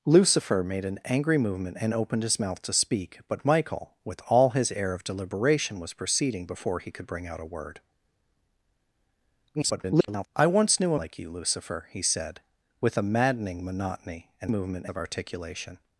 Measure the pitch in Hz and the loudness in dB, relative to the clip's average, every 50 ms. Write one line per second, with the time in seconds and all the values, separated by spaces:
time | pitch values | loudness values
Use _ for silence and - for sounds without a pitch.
0 | _ 151 151 180 202 - - 160 - - 110 95 90 92 95 95 95 95 98 98 | _ 10 8 8 10 8 4 2 2 2 0 0 0 0 -2 -4 -4 -4 -6 -6
1 | - - 127 139 147 160 160 147 117 104 95 95 92 90 - - 113 110 107 113 | -4 -2 0 0 2 2 4 4 4 2 0 -2 -4 -6 -4 -2 -2 0 0 0
2 | 110 _ - 113 113 113 - - 110 98 101 - - - 98 - - _ 127 101 | -2 _ -2 -2 0 0 0 0 0 -4 -4 -6 -6 0 0 0 2 _ 0 -2
3 | 90 - - - - _ 107 92 - 139 156 165 151 - - - - _ _ _ | -2 -8 -12 -20 -6 _ -6 0 2 4 4 4 2 -2 -6 -8 -8 _ _ _
4 | _ 107 92 - - - 117 123 131 127 120 139 120 - - 101 98 92 92 90 | _ -10 -10 -10 0 4 6 6 6 6 4 0 0 0 0 -2 -2 -2 -2 -4
5 | - - 98 95 95 90 98 98 113 143 156 147 - - 107 92 82 - - - | -4 -6 -6 -6 -6 -6 -4 0 2 2 2 2 0 -4 -6 -8 -10 -10 -10 -8
6 | 95 - - - 151 135 110 92 87 87 90 - - 107 90 87 - - - - | -4 -2 0 0 0 0 -2 -4 -8 -8 -10 -6 -4 -4 -4 -4 -6 -10 -12 -12
7 | 90 - 87 85 90 85 82 82 80 80 85 80 73 78 78 - _ _ _ _ | -10 -10 -8 -8 -8 -8 -8 -10 -10 -10 -10 -10 -10 -10 -12 -16 _ _ _ _
8 | _ _ _ _ _ _ _ _ _ _ _ _ _ _ _ _ _ _ _ _ | _ _ _ _ _ _ _ _ _ _ _ _ _ _ _ _ _ _ _ _
9 | _ _ _ _ _ _ _ _ _ _ _ 151 147 - - - - 92 98 156 | _ _ _ _ _ _ _ _ _ _ _ -2 0 0 -2 -2 -2 2 4 4
10 | - - 208 202 185 _ _ - 147 170 180 208 214 202 - - 185 175 156 143 | 4 2 -2 -6 -6 _ _ 4 4 4 6 4 4 4 2 2 2 2 2 0
11 | 80 80 - - 90 82 85 90 82 - - 90 - - 85 82 - - - 98 | -2 -6 -10 -12 -10 -8 -8 -6 -4 -4 -4 -4 -4 -6 -8 -8 -8 -10 -8 -4
12 | 90 - - 87 82 80 - - _ _ _ _ _ _ _ _ - 120 - 117 | -2 -2 -2 -2 -4 -8 -10 -14 _ _ _ _ _ _ _ _ 0 0 2 0
13 | 101 101 107 117 123 135 131 117 107 95 87 87 90 92 92 92 98 95 - - | 0 2 2 2 2 2 0 -2 -4 -6 -6 -6 -6 -6 -4 -2 -2 -2 -4 -6
14 | _ - 85 82 - _ _ _ - 92 113 101 92 95 92 87 - - 90 85 | _ -12 -12 -12 -14 _ _ _ -4 -2 -2 -2 -2 -4 -6 -6 -8 -8 -6 -6
15 | 82 - - - 92 - - 87 85 82 - - - - 87 - _ _ _ | -6 -6 -6 -8 -8 -8 -8 -10 -8 -10 -10 -12 -12 -14 -16 -20 _ _ _